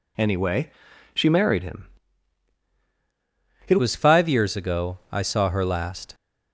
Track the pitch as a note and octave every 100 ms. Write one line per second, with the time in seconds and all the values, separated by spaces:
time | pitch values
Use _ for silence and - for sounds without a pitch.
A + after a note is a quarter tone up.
0 | _ - G#2+ F#2 F#2 G2 E3 _ - -
1 | _ - D#3+ E3+ G#3 F#2+ F2+ - - -
2 | _ _ _ _ _ _ _ _ _ _
3 | _ _ _ _ _ _ - F3+ A#2+ -
4 | D3 E3 E3 B2+ G#2 G2+ F#2 F2 F2 F#2
5 | _ G2+ G2 G#2+ F#2+ F#2+ F#2 F2 F2 F#2
6 | - - _ _ _